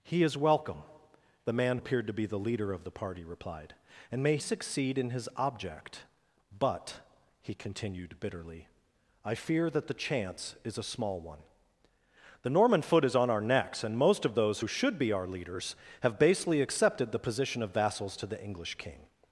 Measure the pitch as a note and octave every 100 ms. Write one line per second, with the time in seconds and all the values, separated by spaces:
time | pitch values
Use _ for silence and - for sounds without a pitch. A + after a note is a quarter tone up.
0 | - E3+ D#3+ C#3 D#3 D3+ - D2 - -
1 | - - _ _ - A#2 B2 B2 - B2+
2 | A2 G2+ G#2+ G#2 G#2 A#2 G2+ F2+ F2 -
3 | G2 F2+ E2+ F2 F#2+ D#2+ D2+ - _ -
4 | - B2 C#3+ D3+ - A3+ - - C3+ C3
5 | B2 B2 A2+ - C3+ A2 F#2+ D2+ - -
6 | - _ _ _ _ G2 C3+ F2 - -
7 | - _ _ _ - G#2 G#2+ F#2+ G#2+ F#2
8 | F2+ - G2+ F2+ E2 E2 - _ _ _
9 | _ _ G#2 A2+ - D#3+ E3 C#3+ - C3
10 | - C#3 F#2+ F2+ - - A2+ A2 - -
11 | G#2 F#2 E2 D2+ - _ _ _ _ _
12 | _ _ - - B2 D#3 A#3+ F#3+ - E3+
13 | C3+ B2 B2 G#2+ G#2+ C3 - - A2 A2+
14 | D#3+ G3+ C#3+ A2+ G#2+ G#2 A2 - C4+ F#3
15 | A#2+ G2 F#2 F#2 F2 F#2 - - - -
16 | B2 G#2 D3+ F3 - D3+ C3 - G#3 -
17 | A#2+ A#2 - A2 C3 B2 G#2+ A2 G#2+ -
18 | G2 - G2+ G2+ G#2 F2+ E2 - F2 C2+
19 | C#2 _ _